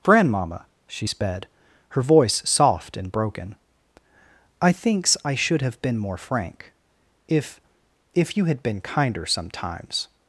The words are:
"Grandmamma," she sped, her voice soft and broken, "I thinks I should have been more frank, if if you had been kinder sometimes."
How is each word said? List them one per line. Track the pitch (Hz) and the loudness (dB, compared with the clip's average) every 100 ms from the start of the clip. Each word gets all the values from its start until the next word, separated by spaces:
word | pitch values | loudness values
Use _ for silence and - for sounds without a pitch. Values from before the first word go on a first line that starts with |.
"Grandmamma," | - 220 170 101 85 85 - _ _ | 6 6 6 0 -4 -8 -16 _ _
she | - 107 | -8 -6
sped, | - 101 90 - _ _ _ _ | -4 -4 -4 -12 _ _ _ _
her | 139 | -4
voice | 127 160 117 - - | 6 6 6 -2 -2
soft | - 143 90 - - | 4 4 2 -6 -12
and | 92 | -6
broken, | 107 107 - 90 101 _ _ _ - _ _ _ _ _ _ | -4 -4 -6 -14 -16 _ _ _ -20 _ _ _ _ _ _
"I | 175 | 2
thinks | 175 233 208 180 - | 2 0 0 0 -2
I | 143 135 | -2 -2
should | - 165 | 0 0
have | 131 - | -2 -4
been | 131 113 | -4 -2
more | 101 92 | -4 -8
frank, | - 127 85 - - _ _ _ _ _ _ | -4 -4 -4 -12 -20 _ _ _ _ _ _
if | 156 - - _ _ _ _ _ | -2 -2 -16 _ _ _ _ _
if | 180 165 - | -2 0 0
you | 170 | 0
had | 131 | 0
been | 117 101 | -4 -6
kinder | - - 135 92 80 | -4 0 0 -2 -4
sometimes." | - 87 - 87 87 - - - _ | -6 -6 -8 -8 -8 -8 -8 -8 _